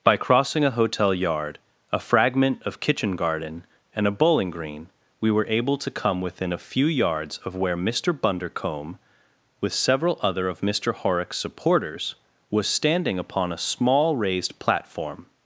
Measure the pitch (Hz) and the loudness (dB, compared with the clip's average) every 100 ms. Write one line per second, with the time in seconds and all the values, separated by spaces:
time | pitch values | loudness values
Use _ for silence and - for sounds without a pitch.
0 | - 104 - 127 135 160 143 120 113 - | 4 2 4 4 4 2 2 2 0 4
1 | 101 92 90 78 76 69 _ _ _ 98 | 2 2 0 0 -4 -8 _ _ _ -6
2 | - 113 123 131 135 123 - - - 147 | 2 2 4 2 2 0 -6 -4 -2 0
3 | 107 87 82 80 78 82 - _ _ 107 | -2 0 -2 -2 -6 -10 -14 _ _ 0
4 | 101 101 160 147 92 82 78 76 80 _ | 0 4 4 4 0 -4 -8 -10 -14 _
5 | _ _ 110 107 104 110 123 139 - - | _ _ 2 2 2 0 0 -2 -4 -2
6 | 107 90 90 - 90 87 - 127 147 147 | -2 0 -4 -4 -4 -4 -2 0 0 2
7 | 95 78 78 - 95 90 92 87 95 120 | 0 0 -6 -8 -8 -2 -2 0 -2 0
8 | - 151 107 90 85 - 90 76 78 95 | -2 0 0 0 -6 -6 -6 -6 -8 -12
9 | _ _ _ _ _ _ 101 - - 135 | _ _ _ _ _ _ -4 0 0 2
10 | 165 - 101 92 92 90 101 104 - - | 0 0 -2 0 -4 -2 -2 -2 -4 -2
11 | 101 90 90 - - - 160 175 85 78 | 0 0 -2 -6 -8 -2 2 2 0 -8
12 | - - _ _ _ 107 101 - 151 175 | -10 -10 _ _ _ -2 0 0 0 2
13 | 151 92 87 98 90 85 - - 123 135 | 0 -2 -2 -2 -2 -4 -6 0 2 4
14 | 160 139 98 92 - - - 90 - - | 2 0 0 -2 -4 -4 -2 -2 -4 -8
15 | 76 73 - _ | -8 -8 -16 _